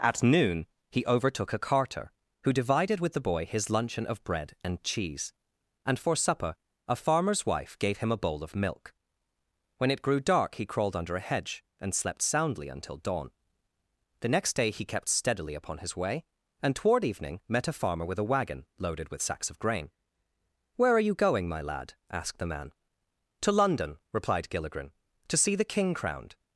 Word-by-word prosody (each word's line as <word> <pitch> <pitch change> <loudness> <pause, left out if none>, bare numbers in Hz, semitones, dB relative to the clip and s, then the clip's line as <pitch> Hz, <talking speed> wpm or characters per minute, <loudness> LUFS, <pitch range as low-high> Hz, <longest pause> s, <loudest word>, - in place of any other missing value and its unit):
At 115 +1 +3
noon 120 - +6 0.2
he 125 - 0
overtook 125 +2 +2
a - - 0
carter, 135 -2 0 0.3
who 135 - +4
divided 135 - +3
with 170 -2 0
the 150 - -1
boy 85 - 0
his 110 +3 -2
luncheon 115 +1 0
of 115 -1 -5
bread 75 -3 -4
and 90 0 -4
cheese, 85 -11 -3 0.5
and 135 -1 +1
for 165 -1 +2
supper - - +2 0.3
a 125 - +2
farmer's 170 - +3
wife - - -2
gave 100 -1 +1
him 115 - -1
a 115 - +1
bowl 75 -5 -2
of 80 +5 -10
milk. 100 -4 -3 0.8
When 130 +1 +3
it 135 - +1
grew 140 0 +3
dark 180 +7 +3
he 110 - -5
crawled 100 -1 -1
under 85 +1 -3
a 90 - -5
hedge - - -3 0.2
and - - -4
slept - - 0
soundly 140 - +2
until 70 +1 -10
dawn. - - -4 0.9
The - - -1
next - - +3
day - - +3
he - - -6
kept - - -5
steadily 75 -1 +2
upon 75 - -9
his - - -6
way, - - -2 0.4
and 140 -1 +3
toward 225 - +4
evening 100 -4 -4
met 120 +5 +1
a 165 - 0
farmer 85 - -2
with 95 +4 -4
a 105 - -1
wagon 130 - 0
loaded 80 -4 -5
with - - -3
sacks - - 0
of - - -18
grain. - - -1 0.8
"Where 245 0 +6
are 220 -2 +6
you 210 -1 +2
going, 180 - +3
my 80 -1 -4
lad?" 75 +1 -7
asked - - -5
the 85 - -4
man. 75 -3 -8 0.7
"To 205 - +4
London," 190 - +3 0.2
replied - - 0
Gilligren, 70 - -6 0.4
"to 165 - +1
see 200 +6 +7
the 215 +1 0
King 190 -4 +2
crowned." 75 - -5
115 Hz, 190 wpm, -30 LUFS, -, 0.9 s, see